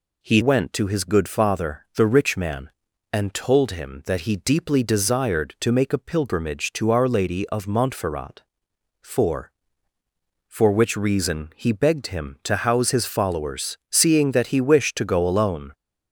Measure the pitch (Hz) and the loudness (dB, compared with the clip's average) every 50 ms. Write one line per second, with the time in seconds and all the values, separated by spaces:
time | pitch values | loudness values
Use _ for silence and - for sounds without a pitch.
0 | _ _ _ _ _ - 117 107 113 135 139 120 85 - - - 107 92 107 101 | _ _ _ _ _ 2 2 4 4 4 2 2 0 -2 -2 -4 -2 -2 -2 -4
1 | 90 85 104 101 90 - - - 110 104 98 92 87 76 73 - _ _ _ - | -2 2 2 2 2 2 0 0 2 2 2 -2 -4 -6 -6 -10 _ _ _ 0
2 | 113 107 117 143 143 - - 95 90 80 73 67 69 - _ _ _ _ _ _ | 2 4 4 4 2 2 -4 -2 -4 -4 -6 -8 -12 -16 _ _ _ _ _ _
3 | _ _ - 107 101 98 _ - - - 131 143 139 104 95 87 71 67 67 69 | _ _ -4 -4 -4 -4 _ -6 0 4 4 4 4 0 -4 -10 -10 -10 -12 -12
4 | - - 95 87 78 113 104 90 _ - 143 170 - - 147 135 120 104 113 101 | -6 -4 -4 -4 -2 -4 -4 -2 _ 0 0 0 0 0 0 0 2 2 0 0
5 | 98 117 123 127 135 117 87 78 73 69 - _ - 120 117 127 135 - - 135 | 0 0 -2 -2 0 -2 -2 -2 -4 -6 -10 _ -2 0 2 2 0 0 -2 -6
6 | _ - - 165 143 113 92 82 80 78 73 71 - - _ - 113 110 113 120 | _ -4 -2 -2 -2 -2 -4 -4 -4 -6 -6 -6 -8 -8 _ -4 0 0 2 2
7 | 131 131 120 104 92 85 87 92 101 - - 107 92 101 101 113 127 135 - - | 2 2 0 0 0 -2 -2 -4 -4 -4 -6 -8 -6 -4 -2 0 0 -2 -4 -6
8 | - 85 73 69 65 - - - _ _ _ _ _ _ _ _ _ _ _ _ | -6 -6 -6 -6 -10 -12 -18 -20 _ _ _ _ _ _ _ _ _ _ _ _
9 | _ - - - 113 85 76 65 67 _ _ _ _ _ _ _ _ _ _ _ | _ -6 -2 0 0 0 0 -4 -8 _ _ _ _ _ _ _ _ _ _ _
10 | _ _ _ _ _ _ _ _ _ _ - - 113 107 101 107 117 - - 107 | _ _ _ _ _ _ _ _ _ _ 0 2 2 4 4 4 2 2 0 -2
11 | 101 104 101 98 85 90 80 78 78 78 - _ - 120 110 - 143 151 170 147 | 0 0 0 0 0 -2 -4 -6 -8 -12 -16 _ -2 -2 0 2 2 0 0 0
12 | - - 98 82 76 69 69 _ _ - 104 92 - 117 117 123 123 - - 123 | -6 -8 -8 -6 -8 -8 -12 _ _ -4 -4 -2 0 0 0 0 0 0 0 -2
13 | - - - 113 101 95 85 80 76 71 67 64 - - - _ _ _ - - | -2 -2 -2 -2 0 0 -2 -2 -4 -6 -6 -8 -8 -10 -10 _ _ _ 0 2
14 | - 165 160 151 147 139 127 127 117 - - 135 127 131 156 139 - - - - | 4 4 4 4 4 4 2 0 0 2 0 0 4 6 4 4 4 0 -4 -4
15 | 117 90 92 87 87 90 90 104 110 101 87 76 71 69 - _ _ _ _ _ | -2 0 2 2 2 2 2 2 2 0 -2 -4 -10 -14 -18 _ _ _ _ _
16 | _ _ | _ _